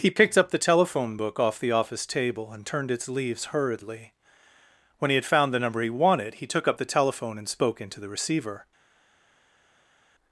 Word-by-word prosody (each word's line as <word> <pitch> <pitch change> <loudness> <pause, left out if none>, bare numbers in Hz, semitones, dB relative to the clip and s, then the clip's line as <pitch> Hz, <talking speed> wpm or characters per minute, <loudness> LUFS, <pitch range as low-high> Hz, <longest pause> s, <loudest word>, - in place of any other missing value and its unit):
He 195 - +5
picked 210 +3 +5
up 185 -1 +6
the 170 - 0
telephone 155 -9 +2
book 110 -1 -5
off 110 -1 +1
the 125 -2 -1
office 115 -1 0
table, 110 -3 -3
and 105 -2 -16
turned 140 -4 -4
its 125 +1 -3
leaves 125 -3 -4
hurriedly. 115 -5 -4 0.8
When 145 - 0
he 135 - +5
had 130 - +1
found 145 -5 +4
the 125 - +2
number 115 -1 -2
he 115 - -1
wanted 125 - +2
he - - -11
took - - -2
up - - +2
the - - -4
telephone 130 -6 0
and 105 -1 -8
spoke 115 0 -1
into 100 0 -12
the 100 - -11
receiver. 105 0 -4
120 Hz, 190 wpm, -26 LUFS, 110-145 Hz, 0.8 s, up